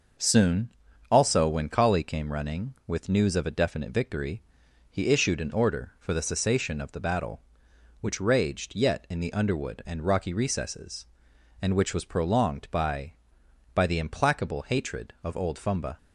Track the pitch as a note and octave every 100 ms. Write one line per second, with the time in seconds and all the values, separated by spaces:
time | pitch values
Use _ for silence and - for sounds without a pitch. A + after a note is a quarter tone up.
0 | _ _ - A#2+ F#2+ F2 A#2+ _ - -
1 | - A#2 G#2 F#2 D#2+ D#2+ D2+ - A#2 F#2
2 | D#2 D#2+ D2 D2 D2 E2 B2+ - - E2+
3 | - G2 G#2 F2 D#2 C#2+ E2+ D#2+ B1+ B1+
4 | - D#2 C#2 G2 _ _ _ _ _ -
5 | G#2 C#3+ - D#2+ D2+ E2+ A#2 D2 B1+ _
6 | - D#2+ - E2+ - B2+ - D2+ C#2 -
7 | E2+ F2+ A#1 - _ _ _ _ - -
8 | A2+ - G2 C3 D#2+ - - F#2+ B2+ D#2+
9 | - E2+ E2+ G#2 G#2 E2 C2+ A1 - E2
10 | E2 F#2+ F#2+ F2 C3 - A#1+ - - -
11 | - _ _ _ _ - F#2 F#2+ F#2+ F2
12 | - F#2 E2 A#2+ G2 C#2+ - E2+ D#2 C#2+
13 | C#2 - _ _ _ _ _ - F2+ E2+
14 | D#2+ - C#3+ D3 E2 D2 - B2 - B1+
15 | - - E2+ - F2+ D2+ G#2 F#2 C#2 -
16 | _